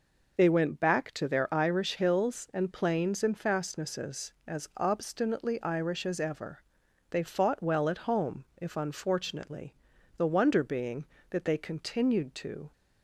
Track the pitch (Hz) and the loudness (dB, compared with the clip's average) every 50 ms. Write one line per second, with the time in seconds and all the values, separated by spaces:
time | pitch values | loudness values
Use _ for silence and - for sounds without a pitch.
0 | _ _ _ _ _ _ _ - 185 170 160 170 160 147 156 - - 160 175 247 | _ _ _ _ _ _ _ 6 6 8 8 6 4 2 0 2 4 4 4 4
1 | - - _ - 160 139 139 131 131 - 160 156 156 170 175 185 196 - - - | 0 -6 _ -6 -2 0 2 0 2 2 2 2 2 2 2 0 -2 -2 -2 0
2 | 196 180 175 185 214 240 240 - - _ - 185 185 185 - - 196 170 165 165 | 2 2 4 4 2 0 -4 -6 -14 _ -2 -2 -2 -2 -2 -2 0 2 2 2
3 | 170 190 196 - - 220 214 - - 220 196 190 180 - - - 156 - - - | 0 0 0 0 0 -2 -2 -2 0 0 0 0 -2 -6 -8 -8 -8 -8 -6 -8
4 | - 139 135 - - - _ _ _ - 165 151 - - _ - - 185 214 214 | -8 -8 -8 -10 -12 -12 _ _ _ -8 -8 -8 -8 -10 _ -2 0 0 0 -2
5 | - - - - 233 226 214 - - 240 233 226 - 170 165 165 165 170 175 - | -4 -14 -4 -2 -2 -2 -2 -2 -2 -4 -4 -2 -2 -2 -2 0 -2 -2 -4 -2
6 | - 185 180 170 156 156 147 - - 117 - - _ _ _ _ _ _ _ _ | -4 -4 -2 -2 -2 -4 -4 -6 -10 -12 -12 -16 _ _ _ _ _ _ _ _
7 | _ _ - 175 165 - - - 190 214 269 - 180 165 160 156 151 156 180 - | _ _ -2 -2 -2 -2 0 2 2 2 2 0 0 2 2 4 2 2 0 -2
8 | - - 233 220 165 123 - - 131 _ _ - 170 170 - 165 151 147 147 - | -2 0 0 2 0 -2 -4 -8 -14 _ _ -10 -10 -6 -4 -4 -4 -4 -6 -4
9 | - 190 185 180 - - - 151 - - 151 - - 139 _ _ _ _ _ _ | -2 0 0 0 0 -4 -8 -8 -10 -10 -12 -12 -12 -14 _ _ _ _ _ _
10 | _ _ - - 175 160 160 180 233 302 254 185 135 - 143 123 123 120 120 139 | _ _ -2 0 0 2 4 4 4 6 4 4 2 2 -2 -4 -2 -4 -6 -8
11 | 151 _ - - _ _ - 175 - - 156 151 - - 160 156 - - - 233 | -10 _ -18 -20 _ _ -6 -2 0 0 0 0 -2 -8 -8 -8 -8 -6 -2 0
12 | 240 262 233 202 143 131 _ - - 104 - - 151 151 _ _ _ _ _ _ | 2 2 2 2 0 -2 _ -10 -10 -10 -10 -10 -12 -16 _ _ _ _ _ _